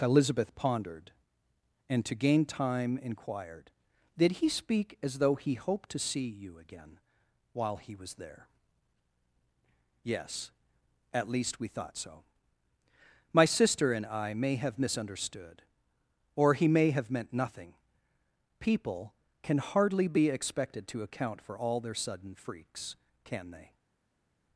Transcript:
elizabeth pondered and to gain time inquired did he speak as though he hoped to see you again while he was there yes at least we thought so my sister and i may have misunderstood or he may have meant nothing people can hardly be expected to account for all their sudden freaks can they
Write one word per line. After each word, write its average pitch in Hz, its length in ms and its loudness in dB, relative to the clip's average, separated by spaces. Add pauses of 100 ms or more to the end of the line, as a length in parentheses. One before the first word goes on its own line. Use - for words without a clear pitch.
elizabeth 127 540 4
pondered 98 560 -4 (760)
and 123 160 2
to 123 100 -4
gain 143 300 4
time 123 520 -2
inquired 101 720 -10 (460)
did 175 160 4
he 311 160 0
speak - 520 -2
as 135 180 -6
though 139 160 6
he 139 180 -4
hoped 185 360 -4
to 143 100 -6
see - 280 -4
you 98 300 -12
again 80 420 -20 (540)
while 107 240 -2
he - 180 -14
was 95 200 -14
there 78 320 -16 (1600)
yes - 480 -6 (640)
at 117 140 -2
least 123 320 -4
we 113 80 -6
thought - 300 -10
so 78 260 -14 (1080)
my 165 100 10
sister 156 480 4
and 110 140 0
i 107 280 -4
may 131 220 0
have 123 240 -4
misunderstood 101 840 -4 (760)
or 147 160 6
he 160 160 4
may 160 220 6
have 131 200 -2
meant 120 220 -4
nothing 113 420 -6 (840)
people 107 540 -2 (300)
can 147 160 2
hardly 190 480 2
be 156 220 4
expected 127 600 -4
to 110 140 -6
account 107 380 -6
for 104 180 -12
all 120 220 0
their 113 140 -8
sudden 95 400 -8
freaks - 600 -12 (300)
can 90 260 -10
they 82 220 -20 (840)